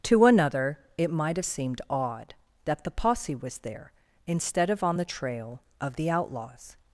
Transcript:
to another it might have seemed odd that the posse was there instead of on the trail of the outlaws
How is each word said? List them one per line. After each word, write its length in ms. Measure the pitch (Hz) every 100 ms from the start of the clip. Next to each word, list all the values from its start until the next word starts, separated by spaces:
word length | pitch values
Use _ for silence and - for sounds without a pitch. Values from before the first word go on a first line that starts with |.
to 220 | - 226
another 540 | 233 226 147 135 135 147 _ -
it 140 | 165
might 260 | 160 156 170
have 100 |
seemed 380 | - - 131 123 -
odd 460 | 139 123 113 117 - _ _
that 180 | - 151
the 80 | -
posse 440 | - 226 240 -
was 240 | 131 131 -
there 320 | 113 107 - _ _ _
instead 440 | - 170 - - 175
of 140 | 208
on 160 | 175 180
the 80 |
trail 560 | 175 - 131 120 113 127 _ _
of 160 | 139
the 140 | 131 160
outlaws 680 | 165 - 123 113 123 - - _